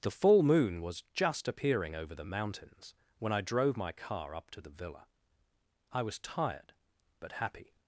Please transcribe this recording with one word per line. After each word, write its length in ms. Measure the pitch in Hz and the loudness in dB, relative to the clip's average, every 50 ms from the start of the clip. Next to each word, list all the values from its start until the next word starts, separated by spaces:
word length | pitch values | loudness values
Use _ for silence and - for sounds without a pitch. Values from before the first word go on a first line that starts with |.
The 100 | - 104 | -4 -4
full 300 | - - - 190 214 202 | -2 4 8 8 8 10
moon 400 | 156 143 156 170 131 98 87 85 | 8 8 6 6 6 4 0 -4
was 220 | 82 87 87 - - _ _ | -4 -6 -6 -8 -12 _ _
just 340 | - 185 170 143 - - | 0 0 0 0 -2 -4
appearing 480 | 123 - - - 143 131 104 85 78 80 | -4 -4 0 0 0 2 0 0 -2 -4
over 200 | 80 80 78 80 | -6 -6 -8 -10
the 100 | 76 76 | -10 -8
mountains 680 | - 90 104 107 107 95 - 80 - - - - - - _ _ _ _ _ | -6 -4 -4 -4 -4 -6 -8 -12 -18 -20 -20 -20 -20 -20 _ _ _ _ _
when 140 | 110 110 107 | -2 0 0
I 80 | 104 | 0
drove 360 | 98 - 117 123 135 143 127 | 0 0 0 2 2 2 2
my 140 | 113 95 85 | 0 -4 -4
car 440 | - - - - 110 90 78 71 76 | -6 -8 -8 -6 -6 -6 -6 -6 -8
up 160 | 82 - _ | -10 -10 _
to 80 | - 85 | -16 -14
the 100 | 78 76 | -14 -16
villa. 360 | 73 82 90 87 73 - - _ _ _ _ _ _ _ _ _ _ _ _ _ _ _ _ _ | -12 -10 -10 -10 -10 -12 -20 _ _ _ _ _ _ _ _ _ _ _ _ _ _ _ _ _
I 120 | - 127 | -4 -4
was 180 | 117 107 - - | -4 -4 -6 -8
tired, 520 | - - - 175 160 123 76 71 - - _ _ _ _ _ _ _ _ _ _ | -12 -8 -4 -2 -2 -2 -2 -6 -12 -20 _ _ _ _ _ _ _ _ _ _
but 140 | - - | -14 -12
happy. 400 | - - 113 107 - - - - _ _ _ | -6 -4 -4 -4 -6 -10 -18 -18 _ _ _